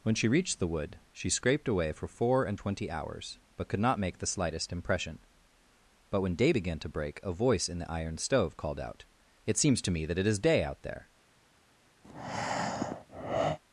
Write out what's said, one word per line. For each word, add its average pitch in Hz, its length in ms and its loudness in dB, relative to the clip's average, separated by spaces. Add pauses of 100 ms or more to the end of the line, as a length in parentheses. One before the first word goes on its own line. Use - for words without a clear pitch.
When 113 120 4
she 113 120 2
reached 160 320 2
the 92 80 2
wood, 80 320 -4 (120)
she - 180 -4
scraped - 380 2
away 87 240 2
for - 160 -8
four 127 380 2
and 101 120 -2
twenty 98 340 -4
hours, 76 480 -8 (180)
but - 120 -6
could 95 120 -2
not 120 200 2
make 92 200 -2
the - 80 -6
slightest 82 460 -2
impression. 87 460 -2 (920)
But 98 120 2
when 92 140 0
day 139 160 6
began 90 300 0
to 76 100 -8
break, 73 340 -4
a 98 80 -4
voice 104 380 2
in 87 100 -6
the 87 100 -6
Iron 80 280 -4
Stove 98 400 2
called 73 220 -4
out, 60 260 -10 (420)
"It 110 100 2
seems 135 260 4
to 101 80 0
me 80 140 0
that 82 140 0
it 95 80 4
is 107 120 2
day 143 240 4
out 67 200 -4
there." - 260 -10 (2750)